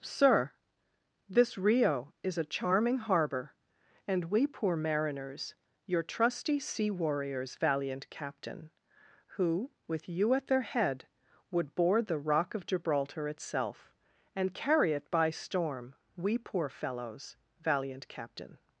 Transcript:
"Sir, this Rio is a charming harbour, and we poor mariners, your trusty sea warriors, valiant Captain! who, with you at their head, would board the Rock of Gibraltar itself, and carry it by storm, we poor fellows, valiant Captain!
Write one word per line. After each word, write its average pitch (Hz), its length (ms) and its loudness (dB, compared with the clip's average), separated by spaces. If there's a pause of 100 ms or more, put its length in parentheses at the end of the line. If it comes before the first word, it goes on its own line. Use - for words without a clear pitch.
"Sir, 190 460 4 (800)
this 226 300 2
Rio 185 520 4 (120)
is 180 160 -2
a 156 120 -4
charming 226 460 2
harbour, 160 560 0 (540)
and 180 240 0
we 240 160 4
poor 185 280 -2
mariners, 151 800 -2 (320)
your 175 160 2
trusty 247 580 0
sea 214 300 -2
warriors, 143 680 -2
valiant 139 540 0
Captain! 139 640 -10 (640)
who, 180 320 0 (180)
with 160 220 -6
you 190 240 2
at 269 140 -2
their 262 160 2
head, 160 420 0 (460)
would 170 240 -2
board 196 320 2
the 165 100 0
Rock 151 380 2
of 190 100 -6
Gibraltar 151 600 -2
itself, 131 680 -4 (420)
and 190 200 -2
carry 254 380 2
it 147 180 -4
by 160 180 4
storm, 143 640 -4 (240)
we 208 220 0
poor 180 280 -2
fellows, 123 680 -8 (220)
valiant 135 480 -2
Captain! - 500 -12 (240)